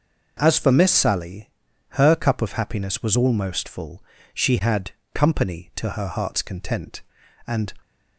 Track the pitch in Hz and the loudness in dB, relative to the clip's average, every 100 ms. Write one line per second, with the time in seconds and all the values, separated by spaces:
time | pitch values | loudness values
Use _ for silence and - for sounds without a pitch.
0 | _ _ _ - 156 - 139 131 185 - | _ _ _ 2 2 4 4 6 4 4
1 | 123 98 85 98 - _ _ _ _ - | 2 0 -4 -14 -16 _ _ _ _ 2
2 | 143 165 - - 110 - 107 107 98 - | 4 4 2 0 -2 -2 -4 -4 -4 -4
3 | 113 120 127 113 95 87 - - 78 76 | -2 2 2 2 -2 -6 -8 -10 -10 -12
4 | _ _ _ - - 120 113 104 92 - | _ _ _ -4 0 2 2 0 -4 -18
5 | _ - 160 - 95 85 - - 107 107 | _ 2 2 2 -2 -4 -10 -8 -6 -4
6 | 98 104 95 - - 90 - 107 78 - | -6 -4 -4 -6 -8 -8 -4 -4 -6 -16
7 | - _ _ _ - 117 101 - _ _ | -20 _ _ _ -6 -2 -2 -6 _ _
8 | _ | _